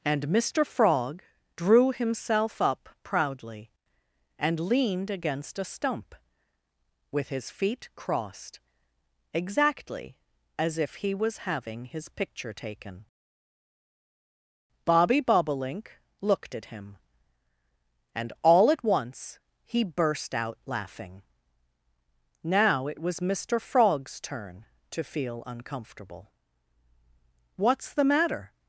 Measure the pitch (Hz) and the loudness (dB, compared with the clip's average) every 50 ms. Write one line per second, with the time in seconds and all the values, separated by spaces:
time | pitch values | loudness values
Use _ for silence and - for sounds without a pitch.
0 | _ 151 151 147 135 139 175 226 226 - - 311 302 - - - 233 185 156 131 | _ 0 0 0 0 2 2 2 0 2 0 0 0 0 4 4 6 6 6 4
1 | 120 127 156 185 _ _ _ _ _ _ _ - 170 185 220 240 254 262 247 - | 0 -4 -8 -10 _ _ _ _ _ _ _ -6 4 6 8 8 8 6 2 0
2 | 247 226 233 - - - 220 214 220 220 - - 190 143 131 _ _ - _ _ | -2 -2 -2 -4 -2 0 2 2 2 0 0 2 2 2 2 _ _ -20 _ _
3 | _ - - 180 151 143 135 131 - 113 110 107 107 _ _ _ _ _ _ _ | _ -2 0 0 0 0 -4 -8 -10 -12 -12 -12 -14 _ _ _ _ _ _ _
4 | _ _ _ _ _ _ _ - 139 160 170 156 165 190 233 269 269 214 185 185 | _ _ _ _ _ _ _ -2 -2 0 0 0 0 0 2 2 2 0 -2 -4
5 | 190 190 202 180 170 156 135 139 147 - - - 147 - - - - 269 220 120 | -4 -6 -6 -4 -4 -4 -4 -4 -6 -8 -8 -8 -8 -8 -6 -4 -2 -2 -2 -4
6 | - _ - _ _ _ _ _ _ _ _ _ _ _ _ _ _ _ _ _ | -8 _ -20 _ _ _ _ _ _ _ _ _ _ _ _ _ _ _ _ _
7 | _ _ - 143 135 - 139 131 - - - - 196 202 240 _ - - _ - | _ _ -4 -4 -4 -2 -6 -6 -6 -8 -6 -2 -2 -2 -2 _ -10 -20 _ -12
8 | - - 160 127 110 98 - - - - - - _ _ _ _ _ _ _ _ | -4 -2 -2 -2 -2 -6 -12 -16 -18 -18 -20 -20 _ _ _ _ _ _ _ _
9 | _ _ _ _ _ _ - 170 180 185 202 285 - - - - - - 117 87 | _ _ _ _ _ _ -4 -4 -4 0 2 2 2 2 2 -2 -10 -10 -10 -10
10 | 62 65 - _ _ _ _ _ _ _ _ - 160 165 151 165 151 - - - | -10 -12 -18 _ _ _ _ _ _ _ _ -2 -2 -2 0 0 -2 -2 -2 -4
11 | - 202 196 190 220 226 214 - - - 160 135 - 113 110 117 123 120 - 160 | -4 -4 -2 0 -2 -4 -4 -6 -6 -4 -4 -4 -4 -8 -10 -10 -10 -8 -10 -10
12 | 151 - _ - 196 _ _ - - 120 107 - - 110 107 _ - 101 92 92 | -10 -10 _ -6 -6 _ _ -12 -10 -10 -10 -8 -10 -10 -10 _ -12 -14 -14 -14
13 | 107 _ _ _ _ _ _ _ _ _ _ _ _ _ _ _ _ _ _ _ | -18 _ _ _ _ _ _ _ _ _ _ _ _ _ _ _ _ _ _ _
14 | _ _ _ _ _ _ _ _ _ _ _ _ _ _ _ _ _ - 170 165 | _ _ _ _ _ _ _ _ _ _ _ _ _ _ _ _ _ 4 6 6
15 | 175 180 254 294 269 - 220 185 156 156 143 135 131 131 147 202 - - - _ | 6 6 4 2 4 4 4 4 4 2 -2 -2 -2 -4 -6 -8 -10 -14 -20 _
16 | _ _ _ _ - 208 202 - - - - 113 - - 117 104 98 101 98 - | _ _ _ _ 0 0 0 0 0 -10 -10 -10 -10 -10 -12 -12 -12 -14 -16 -20
17 | _ _ _ _ _ _ _ _ _ _ _ _ _ _ _ _ _ _ _ _ | _ _ _ _ _ _ _ _ _ _ _ _ _ _ _ _ _ _ _ _
18 | _ _ _ 113 117 117 - _ - 160 170 180 208 262 320 - - 220 196 147 | _ _ _ -8 -8 -8 -8 _ 6 8 8 8 8 6 4 2 2 2 2 2
19 | 117 123 131 - - - - _ _ _ _ _ _ _ - 240 226 180 147 - | 0 -4 -10 -14 -16 -18 -18 _ _ _ _ _ _ _ 0 0 0 0 0 2
20 | 165 151 151 - - - - 117 117 113 113 _ _ 131 127 110 101 95 - - | 2 2 2 -2 -6 -4 -4 -2 -2 -4 -6 _ _ -6 -4 -4 -4 -6 -10 -12
21 | 104 90 92 95 _ _ _ _ _ _ _ _ _ _ _ _ _ _ _ _ | -12 -12 -14 -18 _ _ _ _ _ _ _ _ _ _ _ _ _ _ _ _
22 | _ _ _ _ _ _ _ _ - 160 185 202 220 208 151 131 131 143 - - | _ _ _ _ _ _ _ _ -4 0 2 2 4 2 2 0 -2 -6 -6 -4
23 | 160 180 170 - 180 180 196 - - - 240 226 - - - 254 233 202 160 139 | -4 -4 -4 -2 -2 -2 -2 -2 -2 -2 -4 -4 -4 0 4 4 6 6 4 0
24 | 135 - - - - - 147 120 104 95 87 101 110 _ _ _ _ _ - 170 | -4 -10 -14 -14 -10 -10 -10 -10 -10 -12 -14 -16 -18 _ _ _ _ _ -6 -6
25 | 156 - - 156 135 123 117 120 117 123 120 117 117 - 143 127 110 - - - | -6 -4 -4 -4 -4 -4 -6 -8 -10 -10 -12 -12 -10 -8 -8 -8 -8 -12 -16 -18
26 | 101 95 87 90 104 _ _ _ _ _ _ _ _ _ _ _ _ _ _ _ | -16 -14 -14 -16 -16 _ _ _ _ _ _ _ _ _ _ _ _ _ _ _
27 | _ _ _ _ _ _ _ _ _ _ _ - 196 233 262 - - - - - | _ _ _ _ _ _ _ _ _ _ _ 2 2 2 2 2 -4 -6 0 2
28 | 277 269 285 302 339 320 160 101 98 - _ _ _ | 4 4 4 4 2 0 -2 -6 -8 -16 _ _ _